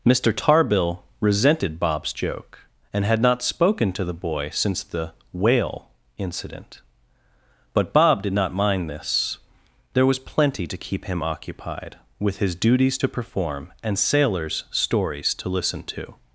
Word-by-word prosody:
Mister 125 +1 +4
Tarbill 100 - +3 0.2
resented 105 - +3
Bob's 75 -3 -1
joke, - - -6 0.3
and 100 0 0
had 110 +2 +2
not 125 0 +3
spoken 175 - +2
to 95 +1 -3
the 90 - -4
boy 80 -4 -4
since 95 +3 0
the 80 -1 -6 0.2
"whale" 115 +7 +1 0.3
incident. 95 -4 -8 0.9
But - - +1
Bob 155 -1 +5
did 100 - -2
not 95 -2 0
mind 95 -3 0
this. 75 0 -1 0.6
There 130 0 +5
was 135 0 +3
plenty 130 - 0
to - - -6
keep - - -6
him 90 -2 -3
occupied, 80 -1 -7 0.2
with 100 -1 -1
his 95 -3 -1
duties 130 +7 +3
to 135 - 0
perform 95 - -5
and 105 -3 -2
sailors' 95 - +2
stories - - +1
to - - -6
listen 90 -1 -1
to. - - -9
100 Hz, 145 wpm, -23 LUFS, 85-125 Hz, 0.9 s, Bob